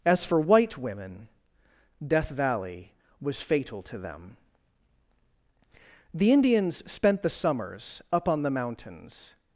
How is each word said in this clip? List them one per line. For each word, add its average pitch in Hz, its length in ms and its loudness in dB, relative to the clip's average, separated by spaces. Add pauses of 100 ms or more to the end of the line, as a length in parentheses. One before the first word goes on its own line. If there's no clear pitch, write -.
As 175 200 4
for 170 140 4
white 220 380 4
women 101 500 -10 (760)
Death 156 240 0
Valley 104 640 -4 (280)
was 139 220 -6
fatal 123 400 -2
to - 160 -12
them. 90 380 -12 (1700)
The 202 220 4
Indians 240 580 4
spent 202 300 2
the 170 80 0
summers 110 720 -4 (100)
up 170 160 0
on 156 140 0
the 143 80 0
mountains. 117 840 -8 (200)